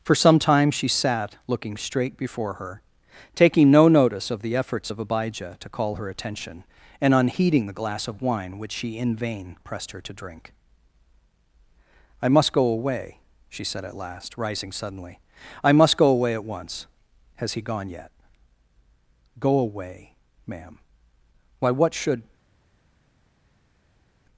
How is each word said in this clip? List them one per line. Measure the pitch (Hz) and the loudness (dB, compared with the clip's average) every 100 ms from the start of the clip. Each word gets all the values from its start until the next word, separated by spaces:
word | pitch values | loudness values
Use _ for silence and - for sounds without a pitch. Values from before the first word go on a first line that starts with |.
For | - | 2
some | 156 170 160 | 4 6 6
time | 156 143 147 | 4 4 2
she | - 131 | 0 -4
sat | - 135 117 104 - - | -2 -2 -2 -6 -12 -8
looking | 123 110 104 | -6 -6 -10
straight | - 135 127 - | -6 -4 -4 -6
before | 127 - 104 | -10 -6 -8
her, | 95 95 95 _ _ _ - - | -8 -12 -14 _ _ _ -20 -20
taking | - 170 165 143 | 4 6 8 8
no | 147 165 | 10 8
notice | 156 127 101 - | 8 4 0 -8
of | 110 | -6
the | 113 | -4
efforts | 123 131 113 - | -4 -4 -8 -8
of | 107 | -8
Abijah | 104 110 113 110 90 - | -4 -4 -4 -8 -12 -14
to | - | -14
call | - 107 104 | -8 -6 -6
her | 101 | -10
attention, | 95 110 101 - 82 - _ - _ | -10 -10 -10 -14 -16 -20 _ -20 _
and | 139 | 4
unheeding | 131 123 - 180 151 101 | 4 2 2 2 2 0
the | |
glass | 95 110 104 - | -6 -8 -6 -10
of | 101 | -6
wine | 127 110 92 98 | -4 -4 -6 -12
which | 107 | -12
she | - 120 110 | -8 -8 -4
in | 120 110 | -4 -2
vain | 120 104 90 87 | -6 -8 -12 -18
pressed | - 104 - | -12 -12 -12
her | 92 | -14
to | - | -16
drink. | 98 95 80 - _ _ _ _ _ _ _ _ _ _ _ _ _ _ _ _ _ | -16 -16 -16 -20 _ _ _ _ _ _ _ _ _ _ _ _ _ _ _ _ _
"I | 127 | 4
must | 147 147 | 4 4
go | 147 | 2
away," | 123 113 135 120 92 - _ _ _ | 2 0 -4 -6 -10 -18 _ _ _
she | - | -12
said | 101 104 | -10 -10
at | 95 98 | -12 -12
last, | 90 87 - - | -12 -14 -16 -8
rising | 110 104 98 | -6 -6 -10
suddenly. | - 104 95 87 90 _ _ - - | -10 -10 -10 -16 -18 _ _ -20 0
"I | 139 | 4
must | 147 160 - | 6 6 6
go | 147 | 4
away | 127 120 | 4 0
at | 113 | -2
once. | 107 95 85 - - _ _ _ _ - | -6 -10 -10 -14 -16 _ _ _ _ -10
Has | 117 | -8
he | 117 | -6
gone | 107 110 98 | -6 -8 -8
yet?" | 85 80 _ _ _ _ _ _ _ _ _ _ _ _ 120 | -12 -18 _ _ _ _ _ _ _ _ _ _ _ _ -4
"Go | 139 139 | 0 0
away, | 117 101 92 92 95 _ _ _ | -2 -6 -12 -14 -20 _ _ _
ma'am! | - 87 85 - _ _ _ _ _ _ _ _ | -14 -14 -14 -20 _ _ _ _ _ _ _ _
Why, | 127 | -2
what | 131 165 | 2 0
should | - - 123 107 _ _ _ _ _ _ _ _ _ _ _ _ _ _ _ _ _ _ _ _ | 0 -4 -4 -6 _ _ _ _ _ _ _ _ _ _ _ _ _ _ _ _ _ _ _ _